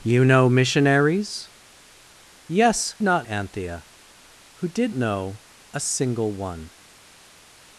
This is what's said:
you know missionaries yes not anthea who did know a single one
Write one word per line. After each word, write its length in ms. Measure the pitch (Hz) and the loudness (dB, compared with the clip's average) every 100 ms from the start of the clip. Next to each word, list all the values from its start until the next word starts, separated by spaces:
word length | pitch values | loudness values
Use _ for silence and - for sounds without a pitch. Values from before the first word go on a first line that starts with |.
you 220 | 117 123 | 2 4
know 240 | 131 131 127 | 6 6 6
missionaries 1000 | 123 127 151 143 139 147 185 208 - - - - - - - - - - - - | 4 2 2 4 4 2 0 -6 -12 -16 -20 -20 -20 -20 -20 -20 -20 -20 -20 -4
yes 480 | 170 233 214 - - | 2 2 2 -6 -2
not 260 | 202 175 | 0 0
anthea 640 | 117 104 95 104 87 85 - - - - - - - - | -2 -6 -6 -8 -8 -10 -16 -20 -20 -20 -20 -20 -20 -10
who 80 | 175 | -8
did 260 | 220 247 | -4 -4
know 460 | 135 117 98 95 104 - - - | -2 -2 -2 -6 -12 -20 -20 -14
a 80 | 143 | -10
single 540 | - - 131 117 110 | -8 -4 -4 -2 -4
one 380 | 98 95 85 80 - - - - - - - _ _ - | -4 -10 -10 -16 -20 -20 -20 -20 -20 -20 -20 _ _ -20